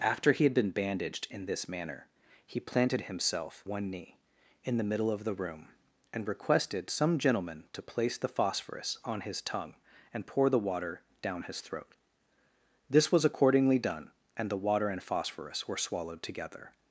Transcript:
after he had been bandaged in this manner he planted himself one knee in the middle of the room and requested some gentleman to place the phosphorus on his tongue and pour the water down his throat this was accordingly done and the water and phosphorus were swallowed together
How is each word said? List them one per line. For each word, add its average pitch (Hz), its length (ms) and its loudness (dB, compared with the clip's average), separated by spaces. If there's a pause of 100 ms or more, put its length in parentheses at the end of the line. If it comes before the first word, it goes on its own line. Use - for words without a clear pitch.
after 120 300 4
he 147 140 4
had 127 100 4
been 107 160 4
bandaged 98 580 -2
in 98 160 -8
this 90 240 -4
manner 85 380 -8 (360)
he - 160 -6
planted 123 420 2
himself 87 640 -4
one 101 240 -4
knee 87 260 -12 (460)
in 123 140 0
the 110 80 2
middle 107 260 2
of 104 140 -4
the 107 100 0
room 85 340 -6 (440)
and 107 140 -4
requested 104 640 0
some 160 300 2
gentleman 92 540 0
to - 100 -10
place 120 340 -2
the - 120 -4
phosphorus - 760 -4
on 110 180 -6
his 101 200 -8
tongue 87 320 -6 (400)
and 107 120 -6
pour 135 220 2
the 127 100 4
water 90 440 -2 (180)
down 90 220 -4
his - 180 -10
throat - 340 -10 (960)
this 147 220 6
was 156 140 4
accordingly 135 540 6
done 82 320 -4 (260)
and 107 120 -2
the 101 80 -2
water 104 320 2
and 92 140 -4
phosphorus 80 640 -6
were 92 100 -4
swallowed 82 460 -6
together 90 480 -10 (200)